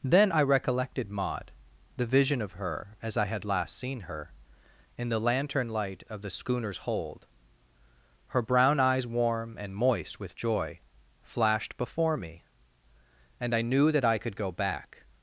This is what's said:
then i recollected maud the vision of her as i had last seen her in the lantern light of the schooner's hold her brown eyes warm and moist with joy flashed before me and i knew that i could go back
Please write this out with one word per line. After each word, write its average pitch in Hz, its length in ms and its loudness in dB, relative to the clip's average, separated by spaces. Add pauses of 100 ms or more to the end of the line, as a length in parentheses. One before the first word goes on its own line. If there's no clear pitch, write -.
then 180 280 6
i 160 140 2
recollected 127 680 0
maud 95 420 -4 (460)
the 127 80 0
vision 131 360 2
of 98 120 -6
her 95 480 -6
as 113 160 -2
i 107 80 2
had 98 180 -4
last 95 340 -2
seen 127 240 -6
her 78 320 -10 (640)
in 120 120 -4
the 113 100 0
lantern 127 500 0
light 101 400 -4
of 104 120 -8
the 101 80 -6
schooner's 117 500 -2
hold 87 480 -4 (1000)
her 127 140 0
brown 127 380 4
eyes 131 260 2
warm 117 520 -2
and 98 180 -6
moist 107 440 2
with 95 160 -8
joy 92 440 -2 (420)
flashed 110 560 -2
before 160 380 -2
me 82 280 -10 (960)
and 120 140 -2
i 117 80 2
knew 135 300 4
that 143 140 2
i 113 120 4
could 104 180 -4
go 98 160 -2
back 90 520 -6 (200)